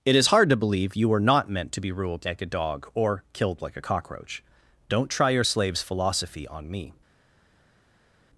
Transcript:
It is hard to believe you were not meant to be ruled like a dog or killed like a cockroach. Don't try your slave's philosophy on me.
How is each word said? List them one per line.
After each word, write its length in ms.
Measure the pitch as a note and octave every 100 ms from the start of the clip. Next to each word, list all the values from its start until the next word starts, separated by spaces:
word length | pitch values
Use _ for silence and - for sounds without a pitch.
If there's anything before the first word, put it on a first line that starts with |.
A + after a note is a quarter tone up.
It 120 | C3+
is 120 | C3+ B2+
hard 220 | G#3+ F#3+
to 80 | A#2+
believe 400 | G#2+ G2 F#2+ G#2
you 140 | A2+
were 100 | G#2+
not 300 | G#2+ C#3+ G2+
meant 240 | F#2+ E2+
to 80 | -
be 100 | F#2+
ruled 320 | F#2 F#2 E2+
like 160 | F2+ E2+
a 60 | F2
dog 440 | F2+ D#2+ D2 -
or 300 | A2+ A2 G2 _
killed 260 | - G#2 E2+
like 160 | D2 -
a 60 |
cockroach. 640 | - F#2 - - - - _ _ _ _ _
Don't 200 | G#2 C3
try 220 | - C3+
your 120 | B2+
slave's 400 | A2 A2 F#2+ F2
philosophy 640 | - F#2 F#2+ - F2 D#2+ C2
on 240 | D#2 D2+
me. 260 | G2 D#2 - _ _ _ _ _ _ _ _ _ _ _ _ _